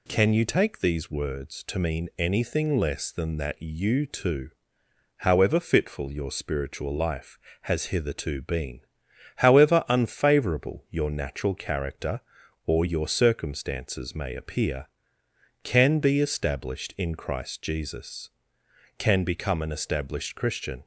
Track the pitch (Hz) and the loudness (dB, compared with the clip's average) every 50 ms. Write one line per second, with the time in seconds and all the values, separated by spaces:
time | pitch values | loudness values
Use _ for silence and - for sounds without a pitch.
0 | _ - - 113 107 110 110 110 117 - - 160 202 220 - _ - 90 85 82 | _ -4 0 2 4 4 4 2 2 2 2 0 0 0 -2 _ 0 0 0 0
1 | 76 - 76 73 73 69 67 69 67 - - - - - - 95 87 82 80 80 | -4 -4 -4 -4 -2 -4 -4 -8 -10 -12 -14 -14 -14 -6 -4 -2 0 0 0 -2
2 | 87 87 _ - 85 87 95 113 120 - - 156 156 156 147 120 87 76 71 - | -4 -6 _ -2 0 0 2 0 0 0 -2 -2 0 0 2 2 2 0 -2 -4
3 | - - - - 80 80 80 76 73 73 - _ 80 80 78 80 95 104 120 139 | -8 -8 -6 -4 -4 -2 -2 -2 -4 -4 -6 _ -8 -8 -6 -2 0 0 0 0
4 | 147 - - - - 90 78 67 65 67 _ _ _ _ _ _ _ _ _ _ | -2 -4 -8 -4 -4 -2 -2 -2 -6 -10 _ _ _ _ _ _ _ _ _ _
5 | _ _ _ _ - 92 90 92 95 101 143 175 - - - 113 - - - - | _ _ _ _ 2 4 6 6 6 6 4 0 2 4 4 4 4 2 -8 -8
6 | 69 69 73 73 71 67 - - - - 80 73 71 69 - - 73 69 71 76 | -6 -6 -4 -6 -6 -6 -8 -8 -6 -2 -2 -2 -2 -4 -6 -6 -6 -4 -2 0
7 | 82 85 73 69 - - - _ _ - - _ - - 92 80 - - 98 87 | 0 -2 -2 -6 -10 -18 -20 _ _ -20 -20 _ -2 -2 -2 -2 -2 -2 -2 -2
8 | 76 73 69 - - 80 73 69 69 - 85 82 76 65 62 - _ _ _ _ | -2 -2 -6 -4 -4 -4 -4 -4 -4 -2 -2 -2 -2 -4 -8 -14 _ _ _ _
9 | _ _ _ - - - _ - - 127 127 143 151 147 165 165 - - 127 123 | _ _ _ -20 -20 -20 _ 4 6 8 10 10 8 8 6 2 4 2 2 2
10 | 123 - - - - 147 147 147 127 95 80 67 - - - - _ _ - 80 | 2 0 0 2 4 4 6 4 4 0 -4 -2 -4 -8 -10 -10 _ _ -2 -2
11 | 76 76 73 73 71 69 _ - - 101 92 - - - 78 69 69 67 - _ | -2 0 -2 -4 -4 -6 _ -2 -2 -2 -2 -2 -4 -4 -2 -2 -2 -4 -6 _
12 | - 78 92 123 _ _ _ - - - _ _ _ - 80 80 87 87 82 78 | -4 -4 -4 -6 _ _ _ -20 -20 -20 _ _ _ 2 2 2 2 2 0 -2
13 | 78 - - - 123 117 113 - - 76 71 - - 73 69 65 64 - - 69 | -2 -2 2 4 4 4 4 2 -4 -6 -6 -6 -6 -6 -6 -6 -8 -10 -10 -10
14 | 65 62 - 80 69 65 62 67 - - - 127 117 80 65 67 69 _ _ _ | -10 -8 -8 -8 -6 -6 -8 -10 -10 -6 -2 -2 0 0 -2 -6 -10 _ _ _
15 | _ _ _ _ _ _ _ _ _ _ _ _ _ - - 123 127 143 156 156 | _ _ _ _ _ _ _ _ _ _ _ _ _ 2 4 6 6 6 4 4
16 | 143 139 139 143 147 143 - - - 80 71 67 - 65 65 - - - - - | 4 2 4 4 0 0 -2 -2 -2 -2 -2 -2 -4 -8 -8 -8 -10 -12 -6 -4
17 | 92 82 80 - - - 69 65 62 - - - - - 80 80 76 71 - 58 | -2 -2 -2 -4 -4 -4 -4 -4 -6 -8 -12 -10 -6 -4 -4 -4 -4 -6 -8 -12
18 | - - - - - - _ _ _ _ _ _ _ _ _ _ _ _ _ _ | -12 -14 -14 -16 -16 -18 _ _ _ _ _ _ _ _ _ _ _ _ _ _
19 | - 110 101 92 90 90 87 - - 107 92 82 80 80 76 73 - - 78 76 | 0 2 2 2 2 0 -2 -2 -2 -2 -2 0 -2 -4 -4 -6 -4 -2 -2 -2
20 | 71 65 69 73 - - - - - 120 - - - - 65 64 - | -2 -4 -6 -6 -6 -8 -6 -4 -4 -4 -4 -4 -8 -8 -8 -8 -10